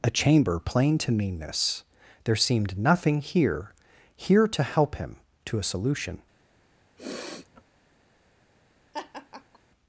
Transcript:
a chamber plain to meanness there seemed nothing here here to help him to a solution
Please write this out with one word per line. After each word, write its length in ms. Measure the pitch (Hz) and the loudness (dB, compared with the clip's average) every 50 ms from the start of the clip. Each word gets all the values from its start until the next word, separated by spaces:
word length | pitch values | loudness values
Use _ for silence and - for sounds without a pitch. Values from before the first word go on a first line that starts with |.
| - | 0
a 60 | 117 | 0
chamber 480 | - - - 143 156 156 123 90 87 | -2 2 4 6 6 6 6 4 0
plain 400 | 85 - - - 123 131 147 156 151 | -2 -4 -2 0 2 2 2 2 0
to 120 | - - | 0 0
meanness 720 | 120 107 101 98 92 80 80 80 - - - - - - - _ _ _ - - - _ _ | 0 0 0 -2 -6 -8 -10 -8 -4 -4 -2 -2 -4 -6 -12 _ _ _ -20 -20 -20 _ _
there 120 | - 110 | 0 2
seemed 420 | 104 - - 127 110 101 95 95 | 2 2 2 2 0 0 -2 -4
nothing 440 | 98 104 139 180 - - 156 147 147 | 0 4 4 4 4 2 0 0 0
here 540 | 143 - - 185 147 101 80 - - - _ _ _ _ _ _ _ _ _ | -4 0 0 2 2 2 0 -4 -8 -14 _ _ _ _ _ _ _ _ _
here 320 | _ - - 185 214 220 | _ 2 4 4 4 4
to 160 | 214 220 - 139 | 2 0 -2 -4
help 320 | - - 160 147 143 - | 0 2 2 2 2 0
him 220 | - 80 60 55 - _ _ _ _ _ | -10 -10 -10 -12 -18 _ _ _ _ _
to 140 | - - 107 | -6 -4 -2
a 40 | 98 | -2
solution 580 | - - 90 101 135 147 - - - 82 78 _ _ _ _ _ _ _ _ _ _ _ _ _ _ _ _ - - - - - - - - - _ _ - _ _ _ _ _ _ _ _ _ _ _ _ _ _ _ _ _ _ _ _ _ _ _ _ _ _ _ 302 311 - - - 277 _ - 277 _ _ _ _ _ _ _ _ _ | -2 -4 -2 -2 -2 -2 -4 -6 -10 -10 -12 _ _ _ _ _ _ _ _ _ _ _ _ _ _ _ _ -14 -12 -12 -10 -12 -12 -14 -16 -18 _ _ -20 _ _ _ _ _ _ _ _ _ _ _ _ _ _ _ _ _ _ _ _ _ _ _ _ _ _ _ -14 -14 -12 -18 -18 -18 _ -20 -20 _ _ _ _ _ _ _ _ _